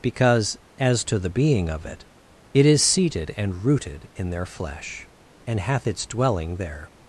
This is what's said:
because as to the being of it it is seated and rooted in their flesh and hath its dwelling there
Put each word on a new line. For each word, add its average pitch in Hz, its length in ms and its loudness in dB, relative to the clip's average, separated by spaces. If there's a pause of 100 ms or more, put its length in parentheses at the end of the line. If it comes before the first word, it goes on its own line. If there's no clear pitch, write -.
because 120 560 2 (200)
as 123 280 0
to 110 140 -2
the 90 100 -4
being 117 420 2
of 78 160 -6
it - 200 -16 (480)
it 139 120 8
is 151 160 6
seated 90 540 0
and 98 280 -4
rooted 117 500 0
in 90 160 -4
their 87 160 -4
flesh - 640 -12 (380)
and 113 140 -2
hath 120 260 -2
its 107 200 -4
dwelling 95 500 -2
there 78 340 -10 (180)